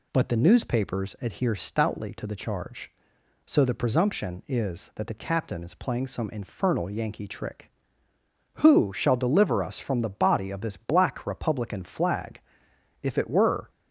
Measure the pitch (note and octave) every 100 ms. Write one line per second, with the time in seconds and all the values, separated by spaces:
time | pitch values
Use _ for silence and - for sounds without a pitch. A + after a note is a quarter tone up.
0 | _ C3 A#2+ A#2 D3 A#3 - A#2 G2 F#2+
1 | F#2+ - A#2+ - B2 G#2 - - D3+ -
2 | G#2 - G#2 G#2 - G2 - - - _
3 | _ _ _ _ - - B2+ A#2 A#2 B2
4 | G3+ - F#2+ F2 - B2+ G#2 E2+ - -
5 | - - - E3 - E2+ F2 - - B2
6 | C3 - A2 G#2 G2+ - F#3+ C3 F2 G#2
7 | A2 - G2+ - A2+ - - _ _ _
8 | _ _ _ _ _ - D#4 C4 G2+ -
9 | D3 B2 B2+ D#3+ F#3+ A2 F2+ - - B2+
10 | A2 G2+ F#3+ D3 G2 G2 A2 - - E3+
11 | E3+ - - - - C#3 A2+ G2 F2+ -
12 | F3 G#2 F#2 - _ _ _ _ _ _
13 | C3+ C#3+ - D#3 G#3+ F#2 - _ _